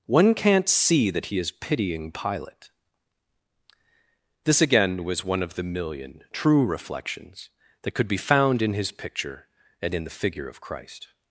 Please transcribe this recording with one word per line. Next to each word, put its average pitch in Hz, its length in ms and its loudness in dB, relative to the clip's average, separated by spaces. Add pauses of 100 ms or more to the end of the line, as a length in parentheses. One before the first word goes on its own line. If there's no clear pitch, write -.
"One 180 280 6
can't - 340 4
see 127 440 4
that 82 160 -4
He 104 100 -4
is 87 140 -2
pitying 85 600 -4
Pilate." - 580 -8 (1800)
This 147 160 4
again 98 420 4
was 87 200 -4
one 92 200 0
of 85 100 -8
the 90 100 -6
million 80 680 -8
true 151 340 4
reflections 80 840 -8 (340)
that - 80 -4
could 117 160 -2
be 98 100 -2
found 135 460 2
in 107 100 0
his 101 180 -4
picture - 560 -10 (340)
and 87 120 -2
in 85 100 -2
the 80 140 -12
figure 80 320 -4
of - 120 -18
Christ. - 480 -12 (220)